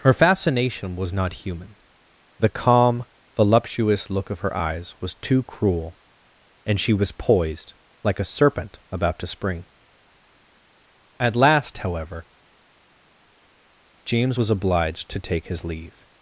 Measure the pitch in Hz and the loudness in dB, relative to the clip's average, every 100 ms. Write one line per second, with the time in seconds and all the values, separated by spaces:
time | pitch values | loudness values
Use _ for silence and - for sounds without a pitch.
0 | 135 127 165 185 170 123 127 - 95 90 | 4 6 4 4 0 0 -2 -4 -8 -6
1 | 95 95 90 - 98 85 90 - _ _ | -4 -2 -2 -4 -10 -10 -12 -20 _ _
2 | _ _ _ _ 110 - - 123 123 120 | _ _ _ _ 0 2 4 6 6 2
3 | - _ _ - 104 117 - - 107 101 | -8 _ _ 0 4 4 2 -2 0 0
4 | - 98 - 101 98 - 82 80 87 - | 0 -4 -4 -6 -4 -2 -4 -4 -10 -10
5 | 90 - - 131 127 - 104 87 80 - | -10 -10 0 0 0 -2 0 0 -4 -14
6 | _ _ _ _ _ _ - 101 - 101 | _ _ _ _ _ _ -4 -2 0 0
7 | 101 - - 101 82 76 - _ _ _ | 0 -2 2 2 2 -6 -14 _ _ _
8 | 107 98 98 - 143 127 104 - _ 90 | -4 -2 -6 2 2 2 -12 -16 _ -4
9 | 85 - 87 - 101 85 85 _ _ _ | -4 -4 -10 -6 -6 -6 -12 _ _ _
10 | _ _ _ _ _ _ _ _ _ _ | _ _ _ _ _ _ _ _ _ _
11 | _ _ 120 117 135 151 - - 95 85 | _ _ -2 4 4 4 0 -8 -6 -6
12 | 80 85 - _ _ _ _ _ _ _ | -8 -12 -16 _ _ _ _ _ _ _
13 | _ _ _ _ _ _ _ _ _ _ | _ _ _ _ _ _ _ _ _ _
14 | - 117 127 123 110 104 95 87 82 82 | -2 0 0 0 0 0 2 0 0 -6
15 | - 98 - 85 - 87 85 80 80 _ | -10 -10 -4 -6 -4 -8 -6 -10 -12 _
16 | _ _ | _ _